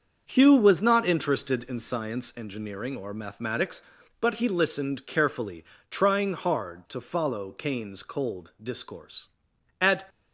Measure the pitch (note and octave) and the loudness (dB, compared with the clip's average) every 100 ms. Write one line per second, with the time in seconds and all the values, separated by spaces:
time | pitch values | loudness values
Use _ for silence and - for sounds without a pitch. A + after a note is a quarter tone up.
0 | _ _ - - C#4 C#4 G#3 D#3+ A3+ A#3 | _ _ -2 6 8 10 8 6 4 4
1 | F3+ E3 - C3 - B2+ A2+ A#2+ - A#2+ | 4 0 2 0 0 -2 -2 -2 0 -2
2 | A2 A#2+ B2 - G#2+ G2+ G#2+ G2 B2 B2+ | -4 -4 -4 -6 -12 -8 -8 -8 -8 -8
3 | G2 G#2+ G#2 - A#2 A#2 F#3+ - - - | -8 -8 -10 -6 -4 -2 -2 -4 -12 -20
4 | _ _ A#3 - A#3 F3 D#3 - C#3 C3+ | _ _ -2 0 -2 2 2 2 -4 -6
5 | - D#3+ D3 - G#2+ E2+ - - _ - | -4 0 0 0 -8 -8 -18 -20 _ 0
6 | G3 G3 G3+ E3+ F3+ C#3 F#2 F2 - B2+ | 2 2 -2 -2 -2 -2 -4 -14 -12 -12
7 | - F3 D#3 A2 G2 G2 D3 B2+ G#2 G2 | -6 -2 -2 -4 -8 -6 -6 -4 -6 -8
8 | - C#3+ C3 F#2 E2+ _ A2 A2+ - F2+ | -6 -4 -4 -6 -14 _ -6 -6 -6 -14
9 | - - - _ _ _ _ _ F#3+ F#3+ | -14 -18 -18 _ _ _ _ _ 2 2
10 | - _ _ | -4 _ _